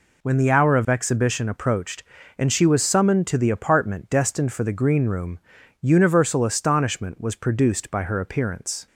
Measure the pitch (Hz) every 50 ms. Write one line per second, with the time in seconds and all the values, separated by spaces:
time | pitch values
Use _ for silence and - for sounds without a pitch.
0 | _ _ _ _ _ 131 131 135 131 131 131 139 147 151 143 127 113 127 127 120
1 | - - 127 110 123 123 - - 120 110 104 - - 131 113 98 87 - - -
2 | _ _ - - - - _ - 131 135 - - 175 160 151 139 - - - 190
3 | 196 196 196 190 180 - - 127 120 117 107 - - - 156 156 - 104 98 90
4 | - _ - 135 135 - - - 147 127 - - 113 110 104 98 123 143 151 147
5 | 131 110 98 90 87 87 87 - _ _ - - - _ _ _ - 127 156 175
6 | 190 180 165 170 151 - - 135 120 110 - - - 156 147 151 139 117 - -
7 | 101 92 - _ 113 113 104 _ - 127 113 110 135 120 98 - - - - 101
8 | 95 87 107 98 92 _ - 147 127 104 87 - - - - - - _ _